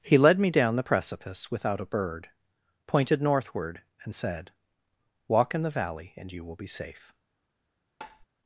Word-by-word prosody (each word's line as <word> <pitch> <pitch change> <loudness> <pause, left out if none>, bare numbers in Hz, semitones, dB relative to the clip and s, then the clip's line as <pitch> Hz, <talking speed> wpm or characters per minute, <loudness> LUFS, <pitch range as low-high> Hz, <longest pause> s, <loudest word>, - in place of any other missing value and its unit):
He 145 - +6
led 155 +7 +8
me 200 -2 +3
down 120 -8 +3
the 130 - 0
precipice 130 - -2
without 100 0 -3
a 95 - -9
bird, 90 -7 -5 0.6
pointed 145 0 +2
northward 130 - -2 0.2
and - - -7
said:" - - -3 0.8
Walk 125 +7 +3
in 165 - -2
the 160 - -2
valley 85 - -6
and 95 -1 -14
you 85 -2 -12
will 85 -1 -13
be - - -12
safe." - - -6
120 Hz, 155 wpm, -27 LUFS, 90-145 Hz, 0.8 s, led